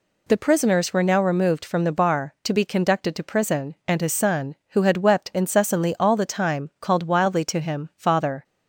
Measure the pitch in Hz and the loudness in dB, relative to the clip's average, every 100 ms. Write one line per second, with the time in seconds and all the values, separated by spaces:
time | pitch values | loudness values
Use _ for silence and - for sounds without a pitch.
0 | _ _ _ 214 - 311 226 180 175 185 | _ _ _ 0 2 2 4 2 2 0
1 | 185 190 190 175 185 160 - 175 170 156 | 2 2 2 2 0 0 -2 -2 0 0
2 | 175 151 139 _ - 202 202 190 185 190 | 0 0 -4 _ -2 -2 0 0 0 0
3 | 175 165 - 214 220 147 139 - - 170 | -2 -8 -4 -4 -2 -4 -4 -10 -4 -2
4 | 165 - 208 165 139 151 _ 202 190 180 | -2 -2 -2 -2 -6 -12 _ 0 2 2
5 | 202 196 - 185 185 202 208 180 170 - | 4 2 0 -4 0 0 2 0 -2 0
6 | 196 220 190 - 180 147 139 _ - 180 | 0 0 -2 -2 -2 -4 -8 _ -2 -2
7 | 165 175 190 180 160 170 160 151 156 _ | 2 0 2 0 -2 -4 -4 -6 -10 _
8 | 175 165 151 131 _ _ | 0 0 0 -6 _ _